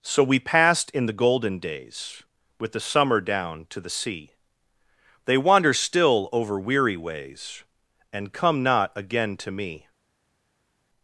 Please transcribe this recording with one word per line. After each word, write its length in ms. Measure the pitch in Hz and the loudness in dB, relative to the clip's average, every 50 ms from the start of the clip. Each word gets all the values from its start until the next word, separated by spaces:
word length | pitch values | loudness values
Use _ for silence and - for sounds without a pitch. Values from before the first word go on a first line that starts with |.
So 220 | _ - - 147 139 | _ 2 2 2 4
we 160 | 131 135 131 | 4 2 0
passed 500 | _ - - 165 165 170 170 - - - | _ 4 4 6 6 6 4 2 -2 -4
in 140 | - 143 123 | -4 -4 -4
the 80 | 110 107 | -4 -2
golden 460 | 98 120 123 127 131 113 104 95 90 | 2 2 2 2 2 -2 -4 -4 -6
days 640 | 82 85 76 69 64 57 - - - - - - _ _ _ _ _ _ _ _ | -8 -10 -10 -10 -14 -16 -16 -14 -14 -14 -16 -20 _ _ _ _ _ _ _ _
With 120 | 113 110 | -10 -8
the 80 | - 110 | -8 -8
summer 420 | - - - 147 143 135 117 107 | -8 0 2 2 4 4 2 0
down 460 | 92 98 101 98 90 85 80 80 80 _ | 0 0 -4 -4 -4 -6 -10 -12 -14 _
to 100 | - 104 | -14 -12
the 100 | 85 87 | -10 -8
sea. 420 | - - - 120 98 82 76 _ _ _ _ _ _ _ _ _ _ _ _ _ _ _ _ _ _ _ _ | -8 -8 -6 -8 -8 -10 -14 _ _ _ _ _ _ _ _ _ _ _ _ _ _ _ _ _ _ _ _
They 120 | - 127 | 0 0
wander 380 | 135 139 180 196 196 175 147 123 | 2 6 6 6 6 6 4 2
still 520 | - - - - 175 175 147 123 104 95 - | 2 -2 0 2 2 4 4 4 2 0 -2
over 280 | - 117 113 104 101 98 | -4 -4 -2 -2 -4 -6
weary 380 | 92 117 131 139 135 113 95 | -4 -2 0 0 0 0 -2
ways, 680 | 85 82 85 78 73 69 69 67 - - - - - - _ _ _ _ _ _ _ _ _ | -4 -8 -10 -10 -10 -12 -14 -18 -18 -16 -16 -16 -18 -20 _ _ _ _ _ _ _ _ _
And 220 | - 101 101 95 - | -12 -10 -10 -10 -8
come 300 | - - 170 156 139 127 | 0 0 0 0 2 2
not 280 | 131 127 110 98 - _ | 2 2 2 0 -2 _
again 420 | 104 98 92 120 120 113 104 98 | -12 -10 -4 -4 -2 -2 -4 -6
to 140 | - - 104 | -10 -10 -10
me. 340 | 95 98 101 87 80 76 _ _ _ _ _ _ _ _ _ _ _ _ _ _ _ _ _ _ _ _ _ _ _ _ | -8 -8 -10 -10 -12 -16 _ _ _ _ _ _ _ _ _ _ _ _ _ _ _ _ _ _ _ _ _ _ _ _